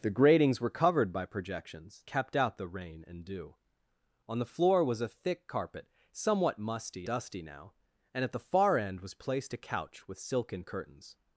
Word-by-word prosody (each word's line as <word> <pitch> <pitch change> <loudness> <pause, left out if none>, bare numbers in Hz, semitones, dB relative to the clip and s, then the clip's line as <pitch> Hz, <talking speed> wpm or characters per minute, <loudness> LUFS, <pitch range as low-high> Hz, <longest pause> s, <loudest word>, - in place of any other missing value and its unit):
The 110 - 0
gratings 140 +3 +7
were 120 -1 -1
covered 160 - +4
by 95 -1 -4
projections 100 -3 -9
kept - - -2
out - - +2
the 95 - -8
rain 85 -3 -12
and 85 -1 -15
dew. 95 -2 -11 0.7
On 115 +1 -3
the 120 - 0
floor 175 +5 +4
was 120 -2 -1
a 120 - -1
thick 180 - -5
carpet, - - -6 0.2
somewhat 200 -6 +2
musty 110 -4 -7
dusty 120 -5 -5
now, 75 -2 -16 0.4
and 130 0 -1
at 130 - -2
the 125 - -5
far 185 +10 +4
end 95 -5 -4
was 95 -2 -11
placed 135 0 -4
a 120 - -6
couch - - -7
with 95 0 -11
silken 105 -5 -4
curtains. - - -11
115 Hz, 185 wpm, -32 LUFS, 95-140 Hz, 0.7 s, gratings